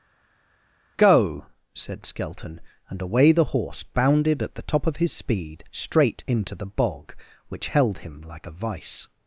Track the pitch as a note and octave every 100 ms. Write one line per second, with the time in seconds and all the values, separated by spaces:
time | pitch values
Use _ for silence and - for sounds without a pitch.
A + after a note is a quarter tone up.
0 | _ _ _ _ _ _ _ _ _ -
1 | G#3 D3+ F#2+ D2+ - _ _ - - F#2+
2 | - - F2 E2+ E2 E2 - _ _ -
3 | F#2 A#2 D3+ D#3+ D3+ C3 E2 - - -
4 | C3 D3+ D3+ C#3+ A2 - - D3+ E3 D3
5 | F3 - - G#2 D#2 D#2 - - - D#3+
6 | C3 - - A#2 G2+ F2+ G2 - A2+ D2
7 | - - - - _ F#2 - D3 A#2+ G2
8 | F2 D2+ D#2+ D#2+ E2+ E2 A2+ E2+ - -
9 | - _